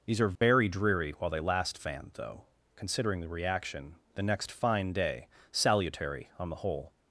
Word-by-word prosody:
These 115 +1 0
are 110 - +6
very 115 +5 +6
dreary 95 -5 +1
while 75 +4 -4
they 80 -1 -2
last; 90 +1 0
fan - - -8
though, - - -10 0.3
considering 100 -1 -1
the 85 - -8
reaction, 85 -3 -4 0.2
the 100 - -4
next 100 -1 -1
fine 105 -6 +1
day, - - -1 0.2
salutary 80 -8 +2
on 90 -1 -6
the 80 - -7
whole. - - -5
90 Hz, 170 wpm, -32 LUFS, 85-105 Hz, 0.3 s, are